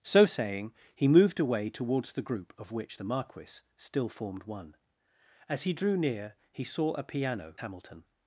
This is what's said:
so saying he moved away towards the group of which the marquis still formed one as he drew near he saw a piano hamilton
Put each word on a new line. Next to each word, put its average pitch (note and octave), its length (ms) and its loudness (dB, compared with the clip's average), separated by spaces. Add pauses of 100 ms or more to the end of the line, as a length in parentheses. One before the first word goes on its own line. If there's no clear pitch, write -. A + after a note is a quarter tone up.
so G#3 220 8
saying G#2 480 -4 (220)
he C#3 120 2
moved F3 320 8
away A#2 300 2
towards B2+ 440 -2
the - 80 -4
group G#2 360 -6
of G#2+ 140 -12
which A2+ 260 -8
the - 100 -10
marquis A#2+ 560 -8 (160)
still B2 320 -4
formed G2 360 -10
one G2 320 -12 (720)
as C#3+ 140 -4
he F#3 100 0
drew G3 240 0
near A2+ 380 -2 (180)
he C3 120 -6
saw D#3 300 -2
a C#3 80 -6
piano B2 560 -6
hamilton F2+ 460 -14 (240)